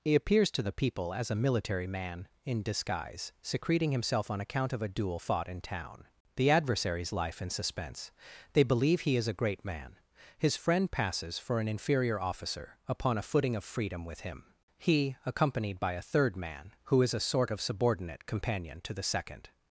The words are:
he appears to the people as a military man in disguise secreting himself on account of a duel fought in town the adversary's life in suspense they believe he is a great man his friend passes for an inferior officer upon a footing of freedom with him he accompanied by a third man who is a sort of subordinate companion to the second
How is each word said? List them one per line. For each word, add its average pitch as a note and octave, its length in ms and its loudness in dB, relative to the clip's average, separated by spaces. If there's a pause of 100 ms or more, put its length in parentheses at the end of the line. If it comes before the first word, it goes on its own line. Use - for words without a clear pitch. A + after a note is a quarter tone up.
he D3+ 120 4
appears G3 360 6
to B2 120 -2
the G2 80 0
people F#2 420 -2
as A2+ 160 -2
a A2 60 2
military G#2+ 500 2
man F#2 420 -6 (160)
in A#2 200 -2
disguise - 720 -4 (100)
secreting D#3+ 480 0
himself A#2+ 400 0
on G2+ 100 -2
account C3 320 -2
of A2 80 -4
a A2 60 -2
duel F#2+ 320 -2
fought E2+ 320 -2
in F2+ 120 -8
town - 440 -10 (320)
the C3 120 4
adversary's G#2 640 2
life E2 300 -2
in F2+ 80 -4
suspense - 640 -8 (400)
they C#3+ 100 6
believe C3 380 4
he C3+ 160 2
is A2+ 100 0
a A2 60 0
great G#2 320 -2
man D#2+ 320 -8 (400)
his D3+ 180 2
friend F3+ 340 2
passes F2+ 480 -2
for A#2 220 0
an A2 80 0
inferior A#2 500 2
officer F2+ 600 -4 (100)
upon B2 300 0
a G2+ 100 -4
footing C3 300 2
of G2 80 -6
freedom F2+ 400 -4
with E2 160 -10
him C#2+ 240 -8 (320)
he C#3+ 480 2
accompanied A#2 560 0
by F2+ 140 0
a F2 140 -8
third B2+ 280 2
man D#2+ 480 -10
who C3 180 6
is B2 100 2
a A#2 60 -2
sort B2+ 320 0
of G#2 100 -4
subordinate F#2+ 640 0
companion F#2 580 -4
to - 100 -8
the F#2+ 100 -6
second - 460 -6 (240)